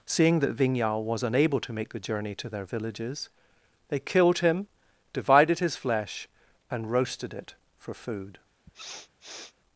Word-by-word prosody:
Seeing 165 0 +4
that 140 - 0
Vignal 120 -5 +1
was 115 +2 -3
unable 135 +4 +3
to 120 - -7
make 110 0 -6
the 115 - -7
journey 105 0 -5
to 120 - -8
their 105 -3 -7
villages, 115 +6 -6 0.6
they 145 - -2
killed 175 +3 +4
him, 175 +4 +2 0.5
divided 150 +5 +6
his 170 -5 0
flesh, 110 -5 -3 0.4
and 115 -2 -5
roasted 125 +1 -1
it - - -13 0.2
for - - -10
food. 100 -5 -10
120 Hz, 140 wpm, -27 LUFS, 110-150 Hz, 0.6 s, divided